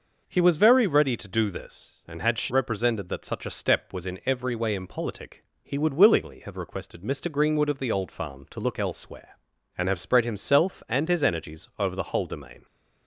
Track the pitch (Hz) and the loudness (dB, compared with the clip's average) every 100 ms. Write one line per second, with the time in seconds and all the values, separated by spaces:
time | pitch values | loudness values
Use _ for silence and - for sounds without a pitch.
0 | _ _ _ 180 175 156 214 254 208 143 | _ _ _ 4 4 6 6 6 6 4
1 | 143 120 95 113 107 82 60 - - _ | 2 0 -2 0 0 -2 -10 -16 -20 _
2 | - 85 107 113 - 131 123 104 120 110 | -12 -2 -2 -2 0 0 0 0 0 0
3 | 90 90 - 113 98 - - 110 _ 92 | -4 -6 -4 -6 -4 -4 0 0 _ -6
4 | 90 92 - 131 127 117 113 98 92 - | -4 -4 -2 -2 -2 -2 -2 -2 -4 -6
5 | 160 - 76 - _ _ _ 143 151 139 | -6 -6 -14 -16 _ _ _ -2 -2 6
6 | 214 139 80 67 - 92 85 98 - 85 | 6 6 0 -10 -10 -8 -6 -6 -8 -8
7 | 101 139 - 131 151 151 147 135 127 98 | -4 -4 -4 0 0 2 0 -2 0 -2
8 | 92 - 78 67 67 - 117 - 98 - | -2 -6 -6 -6 -12 -4 -4 -2 -2 -4
9 | - 71 - - _ _ _ - 92 95 | -12 -14 -16 -20 _ _ _ -4 -2 -2
10 | - 123 117 104 - 143 185 - - 120 | 2 2 2 -4 2 2 2 -4 -4 -2
11 | 160 175 127 82 80 80 - - 98 90 | 0 2 2 0 -6 -14 -16 -2 -2 -2
12 | 87 110 85 78 64 60 _ _ _ _ | -2 -2 -2 -6 -10 -18 _ _ _ _